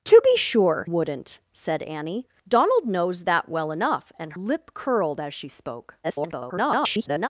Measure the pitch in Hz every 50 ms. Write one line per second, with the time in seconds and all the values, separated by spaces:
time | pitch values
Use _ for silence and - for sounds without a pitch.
0 | _ - 415 466 - 523 508 440 - - - 226 190 175 156 147 - 170 170 170
1 | 160 156 143 127 - - - - _ _ _ - - - 160 151 - - 156 151
2 | 151 160 185 240 254 _ _ _ _ 185 233 233 294 415 523 480 330 233 190 180
3 | 175 180 180 175 170 180 170 165 - - - 160 156 156 156 160 220 311 254 139
4 | _ _ _ - 165 156 151 175 190 214 294 330 _ - _ - - 277 247 220
5 | 180 151 143 156 147 143 - - - 139 - - _ 139 117 120 - - _ _
6 | - - - - - 175 151 131 123 127 170 180 233 294 - 262 302 - - 208
7 | - - 147 156 202